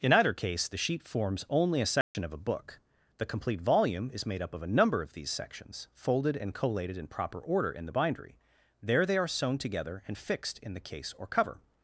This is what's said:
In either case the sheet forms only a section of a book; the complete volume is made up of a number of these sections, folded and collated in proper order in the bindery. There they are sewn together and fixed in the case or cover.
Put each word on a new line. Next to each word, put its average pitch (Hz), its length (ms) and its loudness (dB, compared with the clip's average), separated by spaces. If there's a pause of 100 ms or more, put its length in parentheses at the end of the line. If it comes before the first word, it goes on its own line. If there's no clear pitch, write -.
In 135 120 6
either 180 200 6
case 87 340 -2
the 98 140 -6
sheet 165 220 -2
forms 98 440 0
only 165 320 4
a 113 60 2
section - 380 0
of 78 100 -4
a 78 100 -10
book; - 360 -4 (400)
the 110 60 0
complete 107 360 -2
volume 120 500 2
is 107 140 -8
made 95 160 -2
up 87 140 -4
of 80 80 -6
a 90 100 -2
number 151 300 4
of 76 100 -12
these 73 160 -8
sections, - 640 -10
folded 139 420 0
and 98 200 -4
collated 95 420 -2
in 85 80 -6
proper - 320 -4
order 156 340 0
in 85 140 -8
the 80 60 -8
bindery. 127 480 -2 (440)
There 120 220 4
they 190 140 4
are 180 100 2
sewn 135 300 0
together 95 500 -4
and 107 80 -4
fixed - 440 -4
in 104 120 -8
the 90 80 -6
case - 380 -10
or - 80 -8
cover. - 340 0 (240)